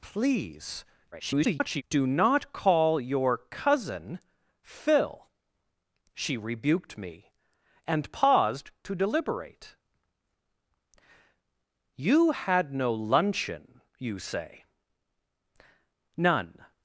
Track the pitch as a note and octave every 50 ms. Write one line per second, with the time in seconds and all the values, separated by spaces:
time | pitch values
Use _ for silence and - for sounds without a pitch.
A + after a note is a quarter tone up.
0 | - - - G3+ A#3 C#4 C4+ G3+ A#2 E2+ C#2+ D#2 - - - - - _ _ _
1 | _ _ - - - - C#3 C#3+ D#3+ - E3 C3 - - - D3 - _ - C#3+
2 | C3+ C3 C3+ D#3 F#3+ A#3 C4+ C#4+ - - - - - G3+ F3 E3 D#3+ D#3+ D#3+ D3+
3 | A#2+ B2+ C#3 C3+ C3 B2+ B2 - _ _ - - - C#4+ C#4+ C#4 G#3+ C#3+ G2 E2+
4 | D#2+ G2 D#3+ - _ _ _ _ _ _ _ _ _ - - - - D4+ D#4 C4+
5 | D3 D#2+ - - - _ _ _ _ _ _ _ _ _ _ _ _ _ _ _
6 | _ _ _ - - - C#3 A2+ G#2 A2+ A#2 A2+ G#2+ C#3+ D#3+ F3+ - - - -
7 | G2 F2+ E2 E2+ _ _ _ _ _ _ _ _ _ _ _ _ _ - E3 D3+
8 | C#3+ - - - - C#4 C4+ F3+ A#2 G#2+ B2 C#3+ - - _ _ _ - G3+ E3
9 | F#3+ G#3 A#3+ D#4+ - - C3+ F#2 E2 D2+ - _ - - - _ _ _ _ _
10 | _ _ _ _ _ _ _ _ _ _ _ _ _ _ _ _ _ _ _ _
11 | _ _ - _ _ _ _ _ _ _ _ _ _ _ _ _ _ _ _ -
12 | C3 F3+ C4+ D#4+ E4+ E4 C#4 - - G3+ F#3 F3+ E3+ C#3 C#3 C3+ C3 B2 A2+ A2
13 | A2 G#2+ B2 D3+ F#3+ G#3 G3 - - - E2+ D2+ - _ _ - _ _ _ _
14 | - A#2 G2+ F#2 - - - F2+ D#2+ - - - _ _ _ _ _ _ _ _
15 | _ _ _ _ _ _ _ _ _ _ _ _ - _ _ _ _ _ _ _
16 | _ _ _ - E3+ F3+ D#3+ A#2+ F2 E2 - - - - _ _